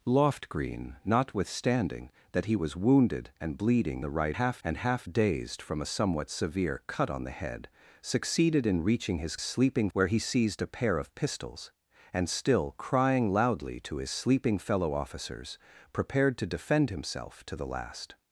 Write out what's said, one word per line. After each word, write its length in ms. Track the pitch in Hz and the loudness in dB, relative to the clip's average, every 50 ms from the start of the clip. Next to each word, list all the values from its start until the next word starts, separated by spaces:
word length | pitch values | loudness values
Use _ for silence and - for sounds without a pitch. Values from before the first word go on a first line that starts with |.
| _ | _
Loftgreen, 880 | 123 123 135 143 143 135 - - - - 80 69 60 60 60 62 64 69 - _ | 2 4 4 4 4 2 -2 -10 -6 -4 -4 -2 -2 -4 -8 -8 -10 -12 -6 _
notwithstanding 1040 | - 110 120 135 - - 104 90 - - - - 127 120 127 101 73 62 60 62 64 _ - _ _ | 4 4 4 4 2 0 -2 -2 -2 -4 -2 0 2 2 2 2 0 -2 -6 -10 -14 _ -20 _ _
that 140 | - 90 87 | -2 -2 2
he 100 | 104 110 | 2 0
was 200 | 98 82 73 69 | 2 0 -2 -2
wounded 540 | 87 95 120 139 139 127 92 76 64 60 - _ _ | 0 4 6 8 8 8 6 2 -2 -6 -10 _ _
and 160 | - 82 71 | -4 -4 -2
bleeding 480 | - 101 117 123 120 95 78 65 65 | 0 2 4 4 4 2 0 -2 -2
the 80 | 78 73 | -4 -2
right 260 | 71 80 78 78 | 0 0 0 0
half, 300 | 76 87 123 127 120 - - | 0 0 -2 -2 -2 -2 -4
and 140 | 85 78 | -4 -4
half 300 | - 101 123 127 120 - 90 | -2 0 -2 -2 -2 -4 -2
dazed 520 | 85 117 107 104 80 64 60 58 - - | 2 2 4 4 2 0 -4 -6 -10 -14
from 200 | - - 78 76 | -8 -6 -4 -4
a 80 | 71 - | -4 -4
somewhat 400 | - - 110 98 85 76 73 - | -2 0 0 2 2 0 -2 -4
severe 520 | - - 104 82 76 95 92 78 67 - _ | -4 -4 -4 -2 0 0 0 0 -2 -6 _
cut 220 | - - - 147 - | -10 -4 -4 -2 -2
on 140 | 71 65 62 | -2 -6 -6
the 80 | 64 | -8
head, 380 | 65 - 80 65 58 55 - - _ _ - - - _ | -8 -8 -8 -8 -8 -10 -12 -18 _ _ -20 -20 -20 _
succeeded 680 | - - - 120 - - - - 165 165 156 151 120 | -8 -2 -2 -2 -2 0 2 2 4 4 4 2 2
in 160 | 107 92 85 80 | 2 2 2 2
reaching 360 | 101 120 - - - 90 71 | 2 0 0 0 -2 -2 -2
his 180 | 82 80 - - | -2 -6 -6 -6
sleeping, 480 | - - - - 127 135 - 131 107 95 - | -8 -6 0 2 2 2 2 0 0 0 2
where 140 | 98 95 | 2 2
he 100 | 95 110 | 4 2
seized 460 | 107 - - - 127 113 104 92 - 92 | 0 0 0 2 2 2 2 0 -4 -6
a 100 | - - | -6 -4
pair 240 | - 127 110 90 | -2 0 0 0
of 160 | 76 71 - _ | 0 -2 -6 _
pistols, 580 | - - 139 - - - 58 57 - - - _ _ _ _ _ - - - | -6 -6 -6 -6 -8 -10 -12 -12 -14 -18 -18 _ _ _ _ _ -20 -18 -6
and 160 | - 92 90 | -2 -2 -2
still 460 | 82 - - - 139 127 98 73 73 - - | 0 -2 -2 2 4 4 4 2 0 -6 -10
crying 520 | - - - 127 131 135 131 127 120 101 | -6 0 0 2 2 4 2 2 2 4
loudly 480 | 92 101 117 123 110 76 71 64 62 62 | 4 4 4 2 0 -2 -4 -8 -8 -10
to 160 | - - 78 | -10 -8 -6
his 120 | 69 67 - | -6 -6 -6
sleeping 480 | - - - 120 131 135 - 123 104 | -6 -2 2 2 2 4 4 0 0
fellow 380 | 92 - - 107 95 90 78 71 | 0 0 0 0 2 2 2 0
officers, 640 | 73 71 - - 76 - - 64 55 64 - - - _ - - - - _ - | -2 -2 -4 -8 -10 -10 -10 -10 -10 -10 -14 -14 -16 _ -20 -20 -20 -20 _ -4
prepared 420 | - 101 - - 135 139 139 123 - | -4 -4 0 2 2 4 4 2 0
to 80 | 110 | -4
defend 420 | 87 85 80 - - 151 151 147 123 | -4 -4 -6 0 2 4 4 4 2
himself 540 | 98 80 - - - 67 60 - - - - | 0 -6 -6 -6 -8 -8 -10 -10 -14 -18 -12
to 100 | - 80 | -10 -6
the 120 | - 69 | -6 -6
last. 480 | 65 64 64 60 62 - - - _ - _ _ _ | -4 -4 -6 -6 -8 -12 -14 -16 _ -18 _ _ _